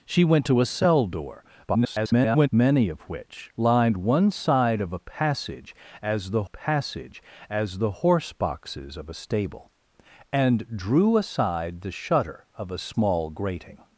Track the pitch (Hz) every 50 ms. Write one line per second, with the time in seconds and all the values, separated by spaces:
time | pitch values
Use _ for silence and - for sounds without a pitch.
0 | _ - - 180 175 156 160 151 131 - 131 120 123 - - - 185 175 165 151
1 | 117 92 87 82 73 65 55 - _ - - - - - 98 117 120 - - 107
2 | 110 - 120 120 131 113 120 147 147 135 - 113 123 135 143 139 113 87 78 -
3 | - - 82 - - _ - - - - _ - 117 117 120 120 117 117 107 92
4 | 90 107 127 165 196 208 - - - - 143 131 123 117 113 104 101 85 87 87
5 | _ - - - 156 151 143 - - - - 123 - - - - - - - -
6 | - 107 107 107 90 92 98 110 101 - - - - - 156 143 131 - - -
7 | - - - - _ - - - - _ 104 107 107 98 90 95 113 107 95 -
8 | - 175 175 165 - - - _ 101 82 69 - - - - - 69 69 71 78
9 | 76 76 - - - _ 107 107 101 87 - - - _ _ _ _ _ _ _
10 | _ _ - - - _ - 139 135 127 123 107 110 - 117 98 87 95 127 160
11 | 196 220 226 214 196 - - - 117 95 85 82 82 85 85 87 92 98 85 -
12 | - - 170 147 107 85 - - _ _ _ - 104 90 92 85 - - - 120
13 | 110 101 92 85 80 80 78 85 101 98 92 85 - - - - - _ _